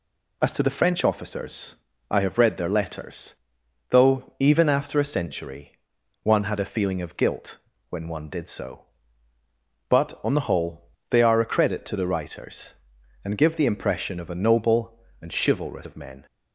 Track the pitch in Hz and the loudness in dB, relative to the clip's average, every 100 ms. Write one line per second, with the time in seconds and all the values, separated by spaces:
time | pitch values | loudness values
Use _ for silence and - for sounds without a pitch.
0 | _ _ _ _ 139 - 131 - 175 175 | _ _ _ _ 0 2 0 2 0 2
1 | 110 - 87 - - - - - _ _ | 0 0 -8 -6 -4 -4 -6 -12 _ _
2 | _ 101 98 101 117 90 87 104 98 - | _ 0 2 4 2 2 0 0 -2 -8
3 | 73 - - - _ _ _ _ _ 127 | -10 -10 -10 -12 _ _ _ _ _ 6
4 | 135 131 - _ 139 151 156 143 - 147 | 6 2 -6 _ 4 4 4 2 0 -2
5 | 143 101 85 - 71 67 - _ _ _ | 0 -2 -4 -8 -10 -12 -14 _ _ _
6 | _ _ 104 107 101 101 98 - 98 92 | _ _ 2 2 2 -2 -2 0 -2 -2
7 | 87 - 117 71 - - _ _ _ 85 | -6 -2 -2 -2 -10 -14 _ _ _ -8
8 | 82 80 78 87 85 - 64 65 _ _ | -6 -8 -8 -10 -8 -10 -10 -12 _ _
9 | _ _ _ _ _ _ _ _ _ 127 | _ _ _ _ _ _ _ _ _ 2
10 | 147 - 113 143 - 90 85 82 _ _ | 2 -4 -2 -2 0 0 -2 -8 _ _
11 | _ 120 117 113 113 - 143 90 - 98 | _ 4 4 4 2 0 0 -2 -4 -4
12 | 90 85 73 - - - - - _ _ | -2 -2 -4 -12 -12 -12 -12 -16 _ _
13 | _ _ 98 101 160 165 135 101 104 85 | _ _ -8 2 2 2 0 0 -2 -2
14 | - 87 85 87 107 113 113 113 113 _ | -4 -8 -8 -2 2 4 4 2 0 _
15 | _ _ 87 - - 98 78 71 76 78 | _ _ -8 -2 0 0 -4 -10 -14 -14
16 | 67 67 - _ _ | -14 -14 -20 _ _